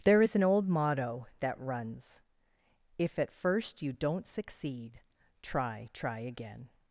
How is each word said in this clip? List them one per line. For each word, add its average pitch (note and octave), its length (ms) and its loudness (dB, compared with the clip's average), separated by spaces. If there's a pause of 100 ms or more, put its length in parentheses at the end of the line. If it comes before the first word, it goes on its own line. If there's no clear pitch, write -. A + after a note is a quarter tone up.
There G#3 200 8
is A3+ 120 4
an G3+ 100 4
old G3 220 4
motto C3+ 600 0 (120)
that C3 200 -2
runs, A#2+ 600 -8 (760)
"If E3+ 220 -2
at C3+ 120 -2
first - 500 -2
you C#3+ 100 -2
don't D3+ 380 -2
succeed, B2 760 -10 (400)
try, A#2 520 -4
try A#2 260 -6
again." A#2 500 -10 (220)